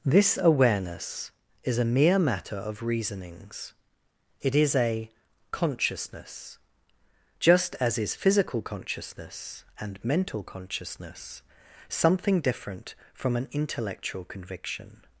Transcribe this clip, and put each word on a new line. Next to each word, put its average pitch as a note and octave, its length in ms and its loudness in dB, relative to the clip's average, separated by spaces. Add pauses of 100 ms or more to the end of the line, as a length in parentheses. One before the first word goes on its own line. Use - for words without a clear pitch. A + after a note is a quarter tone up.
This E3+ 300 6
awareness A#2 920 2 (340)
is A#2+ 140 0
a A#2 80 2
mere C#3 320 6
matter A#2+ 380 0
of G#2 260 -6
reasonings G2 920 -6 (680)
it C3 140 0
is D3 200 4
a A2+ 360 2 (400)
"consciousness," - 1040 -4 (800)
just F3 400 6
as A#2+ 200 0
is G#2+ 160 -2
Physical F#3+ 480 2
Consciousness - 1000 -10 (160)
and G2+ 240 -8
Mental C3+ 380 0
Consciousness - 1000 -10 (440)
something F3+ 540 2
different - 540 -4 (180)
from B2 220 -2
an B2 160 -2
"intellectual A2+ 720 -4
conviction." F#2+ 760 -12 (180)